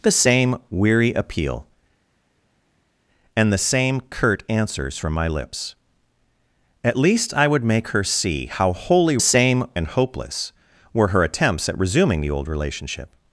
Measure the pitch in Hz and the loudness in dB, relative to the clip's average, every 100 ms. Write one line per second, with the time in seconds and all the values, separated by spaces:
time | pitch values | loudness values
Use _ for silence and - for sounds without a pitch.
0 | 226 - 127 127 127 127 _ 90 104 113 | 2 4 4 4 2 -2 _ 0 2 4
1 | 117 - 101 - 71 58 - _ _ _ | 2 0 -4 -4 -4 -4 -12 _ _ _
2 | _ _ _ _ _ _ _ _ _ _ | _ _ _ _ _ _ _ _ _ _
3 | _ _ _ - 110 98 - 131 131 131 | _ _ _ 0 2 2 0 0 0 -2
4 | - - 123 98 - 110 107 - 67 - | -6 -2 0 0 -2 -2 -2 -4 -8 -6
5 | 80 80 82 76 62 - - - _ _ | -4 -2 -2 -4 -6 -12 -14 -16 _ _
6 | _ _ _ _ _ _ _ _ 120 123 | _ _ _ _ _ _ _ _ -2 2
7 | 156 226 - 147 147 147 113 113 - 104 | 2 2 -2 0 2 2 2 0 0 -2
8 | 95 - 98 73 62 - 92 90 - 180 | -2 -2 -2 -4 -6 0 0 0 2 2
9 | 165 131 - 127 127 127 - - 80 - | 4 2 2 4 4 2 -2 -4 -2 0
10 | 127 69 57 - - _ _ _ _ 117 | -2 -4 -10 -10 -12 _ _ _ _ 0
11 | 101 95 82 - 147 80 - 85 92 127 | 2 4 2 2 0 0 -4 -2 0 2
12 | 185 82 73 71 71 76 73 - 67 - | 2 0 -2 -4 -4 -4 -6 -6 -12 -12
13 | 67 _ _ | -14 _ _